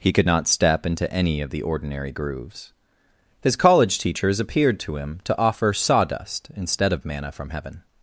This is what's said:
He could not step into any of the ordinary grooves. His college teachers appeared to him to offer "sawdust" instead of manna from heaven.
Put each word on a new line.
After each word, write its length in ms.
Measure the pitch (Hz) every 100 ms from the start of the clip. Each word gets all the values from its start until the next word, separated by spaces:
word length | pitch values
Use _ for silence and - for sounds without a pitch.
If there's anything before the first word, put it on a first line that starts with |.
He 100 | 95
could 160 | 98
not 220 | 87 85 -
step 400 | - 85 78 85
into 260 | 85 87
any 280 | 92 87 76
of 100 | 71
the 100 | 76
ordinary 520 | 87 78 71 71 69
grooves. 600 | - 71 65 60 - - _ _ _ _ _ _ _
His 160 | 143 -
college 420 | 180 180 120 -
teachers 400 | 90 82 98 98
appeared 400 | 110 151 143 101
to 140 | -
him 240 | 73 71 80
to 120 | - 107
offer 360 | 113 - 107
"sawdust" 800 | 98 - 127 90 - - - -
instead 380 | 98 90 - 98
of 120 | 82
manna 280 | 76 73 71
from 180 | - 69
heaven. 320 | 76 71 87 _ _